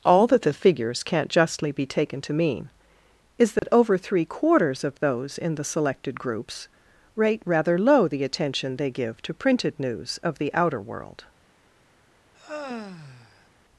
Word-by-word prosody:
All 195 +6 +7
that 255 -1 +4
the 150 - +1
figures 120 - +2
can't 155 -5 -1
justly 165 -3 +2
be 140 -1 -4
taken 140 0 -3
to 150 - -6
mean 165 +2 -1 0.7
is 235 -3 +4
that 215 - -1
over 230 -5 +6
three 180 -2 -1
quarters 305 - +2
of 140 -2 -5
those 140 -1 -2
in 170 -2 -3
the 150 - -6
selected 145 -3 -3
groups - - -7 0.5
rate 220 0 +1
rather 175 0 +2
low 250 - +6
the 145 -2 -4
attention 135 -2 -3
they 140 -3 -3
give 120 -2 -6
to 170 - -7
printed 220 - 0
news 125 -2 -5
of 170 -5 -3
the 150 -2 -4
outer 170 0 +1
world. - - -14
155 Hz, 150 wpm, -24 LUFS, 140-185 Hz, 0.7 s, All